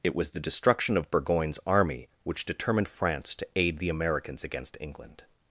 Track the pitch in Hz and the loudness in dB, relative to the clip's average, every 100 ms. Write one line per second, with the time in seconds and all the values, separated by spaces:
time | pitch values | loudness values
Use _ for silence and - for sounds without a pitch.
0 | 90 82 78 78 78 - 123 117 - 98 | 0 0 -2 -2 -4 2 4 4 2 0
1 | 78 82 71 85 78 76 - 98 87 64 | 2 0 2 2 2 -4 2 4 4 0
2 | - _ - 82 - - - 110 98 - | -12 _ -6 -4 -4 -4 0 0 0 0
3 | 90 73 - - - 92 87 78 87 80 | 0 0 -4 -8 -4 0 0 0 -2 0
4 | 82 73 - 67 78 - 65 - 76 67 | 0 0 -4 -10 -8 -8 -10 -12 -12 -12
5 | 57 - - _ _ | -18 -20 -20 _ _